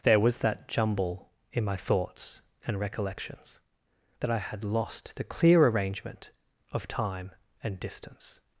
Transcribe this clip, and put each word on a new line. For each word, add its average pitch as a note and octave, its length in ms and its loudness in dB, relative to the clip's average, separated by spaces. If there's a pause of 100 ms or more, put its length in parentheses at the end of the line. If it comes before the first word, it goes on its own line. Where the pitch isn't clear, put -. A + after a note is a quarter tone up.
There A2 160 8
was A#2 200 4
that - 280 -2
jumble G2+ 600 0 (240)
in A#2 100 0
my G2+ 120 0
thoughts - 680 -2 (240)
and G2+ 140 -2
recollections, - 800 -6 (580)
that A#2 120 -2
I A2+ 80 0
had G#2 240 -6
lost A2 520 -2
the - 80 -6
clear E3 440 6
arrangement G2+ 640 -2 (400)
of - 160 -4
time F#2+ 440 -4 (320)
and G2 160 -4
distance. - 640 -10 (180)